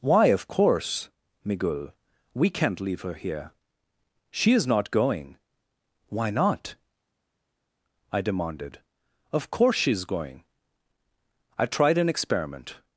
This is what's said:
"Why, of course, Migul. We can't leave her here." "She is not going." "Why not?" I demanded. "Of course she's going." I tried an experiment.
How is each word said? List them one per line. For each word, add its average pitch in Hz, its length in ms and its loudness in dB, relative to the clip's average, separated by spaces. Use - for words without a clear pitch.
"Why, 180 260 6
of 101 200 2
course, - 640 0
Migul. 87 500 -4
We 156 160 2
can't 113 320 -2
leave 95 200 -4
her 90 120 -6
here." 80 400 -8
"She - 200 2
is 226 140 4
not 113 240 2
going." 107 480 0
"Why 107 240 -2
not?" 139 420 -2
I 101 100 -2
demanded. 82 580 -4
"Of - 180 -2
course 240 280 2
she's 101 260 0
going." 73 400 -8
I 120 100 0
tried 151 300 2
an 170 120 2
experiment. 76 760 -6